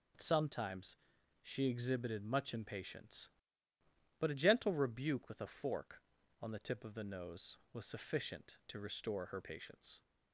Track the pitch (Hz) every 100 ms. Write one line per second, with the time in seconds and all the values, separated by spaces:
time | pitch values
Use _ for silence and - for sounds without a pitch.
0 | _ - - 160 156 - 101 92 - -
1 | _ _ _ _ - - 135 120 120 127
2 | 117 110 104 139 - 113 107 101 92 95
3 | - - - _ _ _ _ _ _ _
4 | _ _ 160 143 165 240 - 160 135 117
5 | 147 131 - 110 101 - 139 92 - -
6 | _ _ _ _ 110 110 - 117 113 107
7 | 104 95 87 87 - - _ 117 - 110
8 | - 143 - 80 - - - 104 104 -
9 | 113 101 90 98 - 80 - - - -
10 | _ _ _